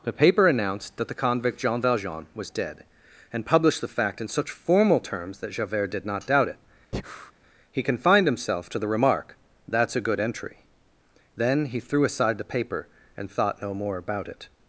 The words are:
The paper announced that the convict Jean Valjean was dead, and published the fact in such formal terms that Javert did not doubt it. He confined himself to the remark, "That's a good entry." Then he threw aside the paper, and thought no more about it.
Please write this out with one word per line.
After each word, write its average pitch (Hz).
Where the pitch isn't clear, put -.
The 117
paper 185
announced 104
that 120
the -
convict 123
Jean 120
Valjean 98
was 107
dead, 80
and 113
published 160
the -
fact 104
in 110
such -
formal 190
terms 92
that 104
Javert 101
did 98
not 101
doubt 135
it. -
He 131
confined 175
himself 107
to -
the 104
remark, 110
"That's 113
a 104
good 104
entry." -
Then 135
he 120
threw 147
aside 113
the -
paper, 107
and 98
thought 104
no 101
more 101
about 95
it. -